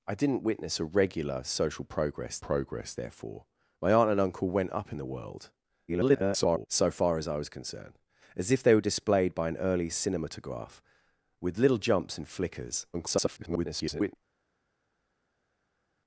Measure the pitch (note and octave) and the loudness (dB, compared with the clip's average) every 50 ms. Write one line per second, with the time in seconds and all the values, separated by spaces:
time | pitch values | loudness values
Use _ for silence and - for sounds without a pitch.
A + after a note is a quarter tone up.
0 | _ - G#2 G2 C#3 C#3+ C3 G2 - A2 G#2+ - - E2 - - F2 D2+ E2+ G2+ | _ -8 -2 0 2 2 2 2 0 0 -2 -2 -4 -6 -4 -4 -4 0 4 4
1 | G2 F2+ - E2+ D2+ C#2+ C2+ C2 B1+ - - - F2 D#2 - - C#2 _ - - | 4 4 2 -4 -2 -2 -4 -4 -4 -6 0 0 0 0 0 -6 -10 _ -2 -2
2 | D#2 D2 C#2 - B1 A1+ - - - - D2 C#2+ C2+ - B1 A#1 A1+ - - - | -2 -2 -2 -6 -8 -8 -10 -12 -2 -2 0 0 0 -4 -8 -10 -10 -8 -8 -8
3 | A#1+ A#1 - - - A1+ G#1 G#1+ - _ _ _ _ _ _ _ E2+ F2+ G#2+ A2+ | -8 -10 -10 -12 -14 -12 -12 -14 -18 _ _ _ _ _ _ _ 2 4 6 6
4 | A#2 G#2+ G#2 G2+ G2 F#2 E2+ - G2+ F#2 F2+ G2+ F#2 - - - G#2 - - D2 | 6 6 4 4 2 2 2 -2 -2 2 2 2 0 0 -4 -6 -6 -6 -8 -8
5 | C2+ B1+ C2 B1 A1+ G1+ - - - - _ _ _ _ _ _ _ - E2+ F2+ | -6 -6 -8 -8 -8 -12 -14 -14 -18 -20 _ _ _ _ _ _ _ -4 0 0
6 | A2+ C3+ C#3 - - G3 G3+ - - F2 E2 - - _ - - G2 F2 - - | 4 4 4 4 4 0 0 2 2 2 2 2 -2 _ 0 2 2 2 2 2
7 | F#2+ F2 E2 D#2+ D2+ D#2+ D#2 D2 D2 - - C#2 B1+ - - G#1 G1+ - _ _ | 2 2 2 0 -2 -4 -4 -4 -6 -8 -10 -12 -12 -12 -12 -12 -16 -18 _ _
8 | _ _ _ _ - - - - F#2 G2+ C3 B2 - B2 A2 G#2+ F#2+ G#2 - - | _ _ _ _ -20 -12 -8 -6 0 0 0 4 6 6 6 6 4 2 -2 0
9 | _ A2 G2+ G2 F#2 F#2 - - E2 E2 D#2+ - F2 F#2+ F#2 F2+ F2 E2 - - | _ 2 4 4 4 2 0 -2 -2 -2 -2 -2 0 0 0 0 0 -2 -4 -4
10 | - G2+ F#2 E2 D#2 - - - - C#2+ B1+ A#1 A1 - - - _ _ _ _ | -2 -2 -2 -2 -4 -6 -8 -12 -10 -8 -8 -8 -10 -12 -16 -20 _ _ _ _
11 | _ _ _ _ _ _ _ _ F2 F2+ E2+ G2+ B2 C#3 B2+ G#2+ - A#2 G#2+ F2+ | _ _ _ _ _ _ _ _ -4 -4 2 4 4 4 4 4 2 2 2 2
12 | - - - - D#2 - - - F#2 E2 - - B1 A#1+ A#1+ - - _ - E2+ | 2 -4 -8 -10 -10 -10 -4 -4 -4 -4 -4 -8 -8 -8 -8 -8 -10 _ -8 -8
13 | E2 - - - - - - - - - E2+ F2 F2 E2+ D#2+ - D#2+ D2+ - - | -6 0 0 0 0 0 -4 -4 -8 -4 -2 -2 -2 -4 -4 -6 -6 -4 -2 -2
14 | G#2 F#2+ - _ _ _ _ _ _ _ _ _ _ _ _ _ _ _ _ _ | -2 -2 -4 _ _ _ _ _ _ _ _ _ _ _ _ _ _ _ _ _
15 | _ _ _ _ _ _ _ _ _ _ _ _ _ _ _ _ _ _ _ _ | _ _ _ _ _ _ _ _ _ _ _ _ _ _ _ _ _ _ _ _
16 | _ | _